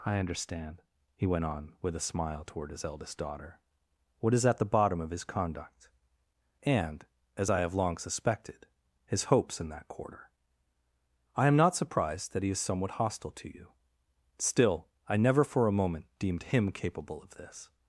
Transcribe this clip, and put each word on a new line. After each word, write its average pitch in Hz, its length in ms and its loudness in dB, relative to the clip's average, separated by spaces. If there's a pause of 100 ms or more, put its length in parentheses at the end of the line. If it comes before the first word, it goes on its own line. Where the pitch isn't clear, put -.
I 101 120 2
understand," 85 640 -6 (340)
he 101 120 0
went 85 180 2
on 76 360 -6
with 87 140 -2
a - 140 -6
smile 80 360 -4
toward 76 260 -10
his 76 120 -10
eldest 76 340 -10
daughter, 76 420 -10 (600)
"what 113 140 4
is 120 120 4
at 120 120 6
the 110 80 0
bottom 101 340 4
of 80 120 -6
his 85 120 -6
conduct, 80 680 -6 (720)
and, 85 420 0 (320)
as 98 140 0
I 95 100 4
have 87 140 0
long 90 240 2
suspected - 680 -4 (400)
his - 200 -2
hopes - 340 2
in 80 100 -6
that - 180 -14
quarter, - 420 -14 (1040)
I 135 120 4
am 143 80 6
not 165 200 6
surprised 87 560 -2
that 95 120 -2
he 98 60 2
is 95 100 -2
somewhat 92 320 -2
hostile - 400 -4
to - 220 -14
you. - 180 -18 (680)
Still, 98 500 2 (200)
I 104 80 0
never 131 280 6
for 120 240 2
a 101 40 4
moment 92 340 0 (120)
deemed 90 260 -2
him 107 280 2
capable 78 500 -8
of - 120 -20
this." - 360 -16 (200)